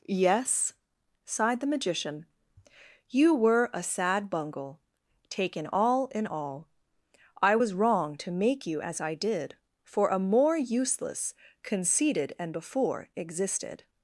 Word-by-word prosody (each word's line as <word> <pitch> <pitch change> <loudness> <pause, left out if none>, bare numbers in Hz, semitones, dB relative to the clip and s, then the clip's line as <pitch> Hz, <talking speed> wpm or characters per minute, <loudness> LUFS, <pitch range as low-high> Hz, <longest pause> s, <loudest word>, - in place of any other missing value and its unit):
"Yes," 195 +5 +3 0.5
sighed 235 +2 0
the 280 +2 -1
Magician; 165 - -3 0.8
"you 310 +5 +5
were 235 -1 +4
a - - -6
sad 190 +3 0
bungle, 150 -3 -6 0.5
taken 175 -5 -4
all 245 +9 +2
in 215 -5 -4
all. 150 -5 -7 0.7
I 200 +3 +6
was 230 -3 +2
wrong 185 -7 +1
to 180 - -9
make 230 +7 0
you 155 -2 -3
as 170 -1 -6
I 155 0 -4
did, 210 +8 -3 0.3
for 205 -1 +1
a 190 - +1
more 250 +12 +4
useless, 260 - -1 0.3
conceited 210 - +1
and 175 -2 -7
before 175 +10 -3
existed." 175 +3 -4
195 Hz, 130 wpm, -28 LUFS, 170-245 Hz, 0.8 s, I